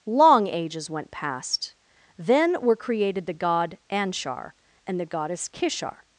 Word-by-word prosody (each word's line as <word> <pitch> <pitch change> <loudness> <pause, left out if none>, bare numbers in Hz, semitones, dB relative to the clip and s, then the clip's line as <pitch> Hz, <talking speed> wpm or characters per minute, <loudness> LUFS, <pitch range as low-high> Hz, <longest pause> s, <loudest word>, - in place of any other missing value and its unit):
Long 255 -1 +8
ages 165 -2 -5
went 155 -2 -8
past. 135 -4 -4 0.4
Then 295 - +3
were 235 -2 +4
created 205 -4 -2
the 180 - -5
god 170 +2 -1
Anshar 200 -2 -3 0.3
and 190 -2 -4
the 175 - -4
goddess 165 +1 -5
Kishar. 345 -3 -4
185 Hz, 135 wpm, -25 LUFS, 165-230 Hz, 0.4 s, Long